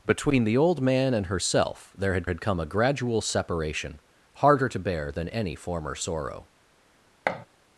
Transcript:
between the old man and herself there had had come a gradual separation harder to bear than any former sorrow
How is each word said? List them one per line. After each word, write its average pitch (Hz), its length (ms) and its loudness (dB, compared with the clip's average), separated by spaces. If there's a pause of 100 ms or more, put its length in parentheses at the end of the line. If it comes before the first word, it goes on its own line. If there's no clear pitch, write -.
between 123 420 2
the 110 120 2
old 156 240 2
man 131 320 2
and 104 140 0
herself - 680 0
there 95 200 0
had 90 140 0
had 85 120 -2
come 90 200 0
a 80 60 -2
gradual 117 540 0
separation 78 800 -4 (360)
harder 135 340 4
to 107 100 -6
bear 80 320 -2
than 85 180 -4
any 101 280 -4
former 80 400 -6
sorrow 71 520 -6 (1300)